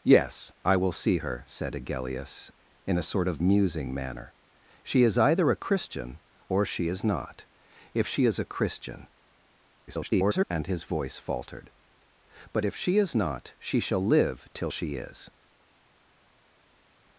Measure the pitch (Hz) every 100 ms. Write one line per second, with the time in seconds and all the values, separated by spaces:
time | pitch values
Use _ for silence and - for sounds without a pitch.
0 | 135 117 65 - - - 92 95 92 85
1 | 117 87 71 62 - - 69 69 64 69
2 | 64 64 69 - - _ _ _ - 87
3 | 82 101 90 73 87 101 98 80 65 67
4 | 65 58 60 _ _ _ _ _ - 127
5 | 120 104 120 170 151 104 - 196 - -
6 | 62 67 _ _ _ 95 101 - 82 92
7 | 110 82 - - - _ _ - - 120
8 | 107 - 123 104 101 - 101 - - 55
9 | - _ _ _ _ _ _ _ - 80
10 | - 101 98 170 - 82 78 87 - 80
11 | 69 - - 65 - 55 - _ _ _
12 | _ _ _ - - 113 98 - - 202
13 | 202 113 85 64 - - - 127 - 101
14 | 98 147 80 64 - - 80 - 80 67
15 | 53 - - _ _ _ _ _ _ _
16 | _ _ _ _ _ _ _ _ _ _
17 | _